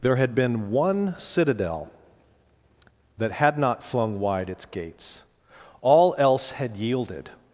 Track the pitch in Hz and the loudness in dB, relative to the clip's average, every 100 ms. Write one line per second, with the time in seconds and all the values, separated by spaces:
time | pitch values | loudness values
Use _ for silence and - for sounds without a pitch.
0 | 127 127 127 117 127 113 101 120 175 196 | 2 2 2 2 2 0 0 0 2 0
1 | 202 175 - - 151 110 87 80 76 - | -2 -6 -4 0 2 0 -2 -4 -10 -18
2 | _ _ _ _ _ _ _ _ _ _ | _ _ _ _ _ _ _ _ _ _
3 | _ - 110 95 147 147 135 117 - 123 | _ -4 -4 2 2 2 0 0 -4 -2
4 | 110 101 101 95 92 92 - 98 82 - | -2 -2 -2 -2 -4 -10 -10 -10 -10 -12
5 | - - _ _ _ - - - 127 151 | -14 -14 _ _ _ -20 -20 -4 4 6
6 | 180 151 139 131 - - 123 101 110 127 | 6 4 2 2 -2 -8 -8 -4 -2 -2
7 | 110 80 60 - _ | -4 -10 -14 -20 _